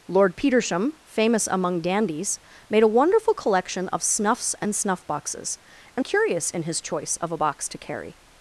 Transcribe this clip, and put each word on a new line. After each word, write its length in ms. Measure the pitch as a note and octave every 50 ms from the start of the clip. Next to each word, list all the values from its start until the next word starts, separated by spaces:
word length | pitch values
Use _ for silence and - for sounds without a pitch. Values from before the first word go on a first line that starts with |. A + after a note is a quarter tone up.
| _
Lord 280 | - F3 F#3+ G3 F#3+ F3+
Petersham, 560 | - - C#4 B3 B3 G3+ - F3+ E3+ G#3 D4 - - _
famous 420 | - - - A3 A3+ A#3+ G#3+ - -
among 320 | - F#3+ F3+ F3+ F3+ E3+
dandies, 580 | D#3+ F3 F#3 G#3 A3+ F3 D#3 D3 G3 - - - - - - - - -
made 140 | G#3 G#3+ A3+
a 40 |
wonderful 460 | A3 G#3 B3 C#4+ F4 G4+ A4 - - G#4+
collection 540 | - - B3+ G3 F3+ - - - F#3+ F3+ F#3+
of 140 | - E3+ -
snuffs 520 | - - - G#3 G#3 A#3+ - - - - -
and 140 | - G#3 G3+
snuff 300 | - - G3+ F#3 - -
boxes, 500 | - D3+ D3 - - - - - - - - - - - - - - -
and 100 | -
curious 520 | C4+ - - G4+ A4+ G4 G3+ E3 - -
in 120 | - F3+ D3+
his 180 | E3+ D#3+ -
choice 360 | - - F3+ D3+ C#3 - -
of 140 | - - D#3+
a 60 | E3+
box 320 | D3+ D3+ D3+ C#3+ - - -
to 80 | -
carry. 400 | D3+ - - C#3+ A2 D2+ E2+ - - - - - -